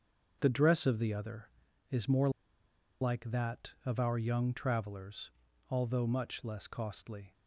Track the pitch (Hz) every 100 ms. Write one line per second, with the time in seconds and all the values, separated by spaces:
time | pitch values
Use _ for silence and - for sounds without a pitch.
0 | _ _ _ _ 139 123 151 165 135 110
1 | 113 104 104 107 - _ _ _ _ 127
2 | 101 131 139 - _ _ _ _ _ _
3 | 127 120 117 120 117 117 - - 131 120
4 | 120 120 113 120 123 120 135 117 104 101
5 | 95 - - _ _ _ _ 127 123 123
6 | 120 127 117 - 117 107 - - 110 -
7 | - 104 98 _